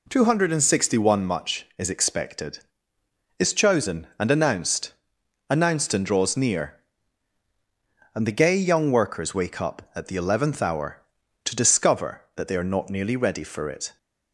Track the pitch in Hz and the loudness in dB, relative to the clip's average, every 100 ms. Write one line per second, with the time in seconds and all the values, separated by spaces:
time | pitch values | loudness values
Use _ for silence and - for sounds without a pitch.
0 | _ 269 233 220 185 160 143 151 - 117 | _ 2 4 4 2 2 2 2 2 2
1 | 107 104 92 85 - - - - 90 90 | 4 4 0 -4 -4 -10 -10 -8 -6 -2
2 | - - 69 - 76 - _ _ _ _ | -2 -2 -6 -8 -12 -12 _ _ _ _
3 | _ _ _ _ 180 - 208 175 101 85 | _ _ _ _ -2 2 4 4 0 -6
4 | 80 - 107 151 151 98 78 - - _ | -10 -4 0 2 2 0 -2 -4 -6 _
5 | _ _ _ _ _ 143 170 156 - 101 | _ _ _ _ _ 0 2 0 -2 -2
6 | 95 98 95 135 127 90 73 - _ _ | 0 2 2 0 0 -2 -6 -12 _ _
7 | _ _ _ _ _ _ _ _ _ _ | _ _ _ _ _ _ _ _ _ _
8 | _ 113 110 107 160 190 180 165 151 123 | _ -2 -2 2 2 4 2 2 4 2
9 | 104 - 80 98 87 - 87 - - - | 2 -2 -4 -2 -4 -4 -6 -6 -14 -12
10 | 80 92 87 110 151 139 92 80 73 - | -6 -4 0 0 0 -2 -2 -2 -6 -12
11 | _ _ _ _ - 113 120 - 180 123 | _ _ _ _ -8 0 2 4 2 2
12 | 78 - _ - 85 92 90 95 - 98 | -2 -10 _ -10 -4 -2 0 -2 -2 -6
13 | 98 123 113 80 76 - 76 67 - _ | -4 -2 -2 -2 -10 -8 -8 -8 -14 _
14 | _ _ _ | _ _ _